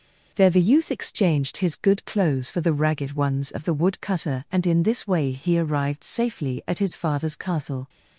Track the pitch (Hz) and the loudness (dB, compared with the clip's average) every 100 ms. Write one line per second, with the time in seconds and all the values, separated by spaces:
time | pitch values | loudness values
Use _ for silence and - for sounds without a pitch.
0 | _ _ _ - 190 180 175 294 - 262 | _ _ _ 2 4 6 4 2 2 -6
1 | - - 180 151 135 - 180 - 196 196 | -6 0 2 2 -2 -2 -2 0 0 0
2 | - 208 170 135 127 180 160 147 156 156 | -2 0 2 0 -2 -2 0 2 0 0
3 | 139 143 139 135 139 - 160 147 180 - | -4 -2 0 0 -4 -4 -4 0 0 0
4 | - 180 151 131 - 190 175 170 180 240 | -4 -2 -2 -4 -2 -2 2 2 2 -2
5 | - 175 139 131 175 170 156 147 143 147 | 0 0 0 -2 0 0 2 0 -2 -4
6 | - - 240 - 139 123 - 180 196 - | -4 -2 -2 -2 -4 -4 -4 -2 -2 -2
7 | 160 143 156 - 185 165 - 131 131 _ | -2 -2 -2 -4 -4 -2 -2 -6 -8 _
8 | _ | _